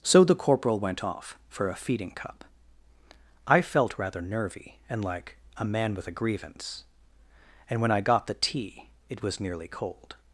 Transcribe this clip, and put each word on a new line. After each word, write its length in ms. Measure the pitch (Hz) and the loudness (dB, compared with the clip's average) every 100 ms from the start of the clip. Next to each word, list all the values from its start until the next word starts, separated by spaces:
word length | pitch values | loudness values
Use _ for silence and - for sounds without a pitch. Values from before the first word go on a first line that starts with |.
So 200 | - 185 | 8 8
the 120 | 180 | 8
corporal 440 | 165 - 135 123 107 | 6 4 2 2 0
went 240 | 98 90 | -2 -2
off 340 | 101 - - - - | -6 -6 -14 -20 -18
for 220 | - 98 | -4 -4
a 60 | |
feeding 360 | - - 117 87 | -4 -4 -4 -4
cup. 320 | - - - - _ - - - _ _ - - _ | -10 -14 -16 -20 _ -20 -20 -20 _ _ -20 -20 _
I 160 | - 160 | 4 4
felt 380 | - 151 117 - | 4 0 0 -2
rather 220 | 95 90 | -6 -6
nervy 580 | 87 110 101 - - - - | -4 -4 -4 -8 -18 -20 -8
and 160 | 113 | -4
like 320 | 95 90 - - - - | -2 -4 -10 -20 -20 -6
a 80 | |
man 280 | 107 110 110 | -2 0 0
with 160 | 95 92 | -2 -8
a 40 | |
grievance! 720 | 85 113 101 78 - - - - _ - - - - - - - | -4 -2 -2 -6 -12 -12 -12 -18 _ -20 -20 -20 -20 -20 -20 -4
And 120 | 117 | 0
when 100 | 113 | 4
I 80 | 104 | 4
got 260 | 101 117 - | 4 2 2
the 80 | |
tea 560 | 104 - 147 98 - - - _ | -4 -4 -4 -8 -14 -20 -20 _
it 120 | 117 | -6
was 180 | 104 - | -6 -4
nearly 280 | 98 85 82 | -6 -6 -10
cold. 480 | - 98 - - - _ | -8 -8 -8 -18 -20 _